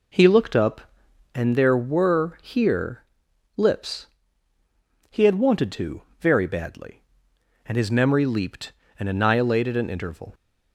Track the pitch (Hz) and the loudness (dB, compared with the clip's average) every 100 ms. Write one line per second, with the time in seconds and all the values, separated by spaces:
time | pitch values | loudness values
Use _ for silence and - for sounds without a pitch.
0 | _ - 180 214 - 123 107 - - _ | _ 6 6 6 2 0 0 -4 -20 _
1 | _ _ _ 127 120 120 131 123 123 160 | _ _ _ -4 0 2 2 2 -2 -2
2 | 185 170 160 - - 247 220 90 85 127 | 0 0 -4 -10 -8 -2 0 0 -6 -12
3 | _ _ _ _ _ - 208 - - - | _ _ _ _ _ -2 0 0 -8 -16
4 | - _ _ _ _ _ _ _ _ _ | -18 _ _ _ _ _ _ _ _ _
5 | _ - 208 190 269 220 110 - 85 85 | _ 2 2 2 0 0 -4 -6 -10 -10
6 | _ _ 165 127 90 87 82 50 50 - | _ _ 0 0 0 -6 -10 -14 -20 -20
7 | _ _ _ _ _ _ - 117 104 117 | _ _ _ _ _ _ -6 -4 0 0
8 | 131 143 139 110 92 - - _ _ _ | 2 2 0 -2 -6 -10 -20 _ _ _
9 | 101 95 107 117 123 113 120 120 113 90 | -6 0 2 2 2 0 -2 -4 -4 -8
10 | 90 78 - - _ _ _ | -10 -12 -20 -20 _ _ _